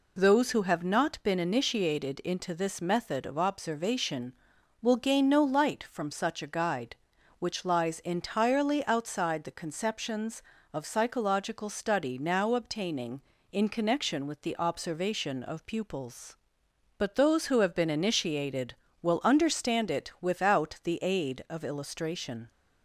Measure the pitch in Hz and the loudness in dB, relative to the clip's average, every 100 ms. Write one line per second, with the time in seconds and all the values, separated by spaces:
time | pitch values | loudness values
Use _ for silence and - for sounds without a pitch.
0 | _ - 196 220 247 226 190 170 180 214 | _ 4 6 6 6 0 2 0 2 2
1 | 302 - 214 185 170 233 269 220 175 151 | 2 0 -2 0 2 2 0 0 0 0
2 | 139 139 - 180 - 165 196 - 175 226 | -2 -4 -4 -4 -4 -4 -4 -4 0 0
3 | - 139 - 143 190 190 - 147 185 254 | 0 -6 -4 -2 -2 -2 -8 -4 -2 -2
4 | - 139 123 - _ _ _ _ 226 247 | -2 -4 -8 -12 _ _ _ _ 2 2
5 | 269 277 269 294 285 277 294 - - - | 4 4 6 4 4 4 2 -2 -12 -8
6 | 151 - 170 - 147 165 170 135 117 - | -8 -2 -4 -4 -8 -2 -2 -2 -8 -16
7 | _ _ _ _ 175 - 185 170 165 160 | _ _ _ _ -6 -4 2 2 2 -2
8 | - 175 - 220 233 269 285 294 - 233 | -4 -4 -2 2 2 4 2 0 2 0
9 | 226 - 170 160 151 - 160 - 220 220 | -2 -2 -2 -2 -6 -10 -10 -4 -4 -4
10 | - 214 220 - - - _ 156 151 220 | -6 -4 -6 -8 -20 -20 _ -8 -4 0
11 | 240 254 202 196 196 214 208 - - 202 | 0 0 0 0 -2 -8 -8 -6 0 0
12 | 139 127 156 185 214 240 226 220 180 143 | 0 -4 0 0 2 -2 -4 -6 -4 -4
13 | 120 131 _ _ _ 196 208 - 214 285 | -6 -10 _ _ _ 0 0 0 0 0
14 | - 156 143 147 165 - 170 165 175 156 | 0 -4 -6 -6 -6 0 -2 -2 -6 -2
15 | 196 214 156 131 120 160 - 220 208 139 | -2 -2 -4 -6 -6 -10 -6 -6 -6 -8
16 | 123 - - - _ _ _ _ _ _ | -10 -14 -18 -20 _ _ _ _ _ _
17 | 196 - 294 320 - 254 185 175 165 151 | -2 4 4 4 2 4 4 2 2 2
18 | 196 226 180 147 143 135 123 - _ _ | 2 0 0 -2 -2 -4 -6 -10 _ _
19 | 170 170 220 294 330 - - 233 214 135 | 0 2 4 6 4 0 0 0 0 -2
20 | - - 180 175 190 190 156 - 175 170 | -4 -4 -2 2 4 4 2 -4 -4 -2
21 | 180 190 143 127 - 160 143 143 147 - | 0 0 -2 -6 -10 -8 -6 -6 -8 -6
22 | 160 170 - 113 117 _ _ _ | -4 -4 -8 -10 -12 _ _ _